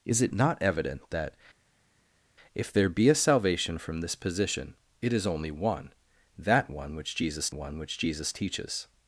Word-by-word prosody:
Is 120 +1 +3
it 125 - +2
not - - +2
evident - - 0
that, - - -4 1.2
if - - -4
there 100 -1 +4
be 105 +9 +5
a 150 - +9
salvation 100 - +4
from 80 0 -7
this 85 0 -2
position, 95 0 -2 0.3
it 120 0 0
is 105 -3 +1
only 80 -4 -3
one: 100 +10 -3 0.5
that - - +4
one 75 +1 -9
which 75 -3 -7
Jesus 80 -2 -1
one 75 +1 -9
which 75 -3 -7
Jesus 80 -2 -1
teaches? - - -4
85 Hz, 165 wpm, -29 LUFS, 75-105 Hz, 1.2 s, a